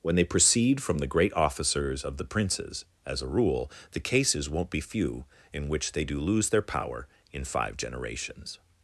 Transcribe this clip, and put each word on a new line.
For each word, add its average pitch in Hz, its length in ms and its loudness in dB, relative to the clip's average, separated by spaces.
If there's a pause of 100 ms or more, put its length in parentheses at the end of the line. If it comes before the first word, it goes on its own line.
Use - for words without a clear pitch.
When 85 140 2
they 87 80 6
proceed 120 580 4
from 80 160 0
the 71 100 0
Great 85 260 4
officers 71 680 0
of 71 140 -6
the - 80 -4
princes, - 600 -2 (200)
as 65 160 -4
a 64 60 -6
rule, 71 420 2 (220)
the - 80 -4
cases 76 500 0
won't 85 200 -2
be 76 100 -2
few 67 460 -4 (260)
in 71 160 -6
which 76 240 -2
they 78 120 -2
do 71 160 -4
lose 107 300 2
their 107 120 4
power - 460 -6 (240)
in 67 120 -6
five 55 320 -4
generations. - 840 -8 (240)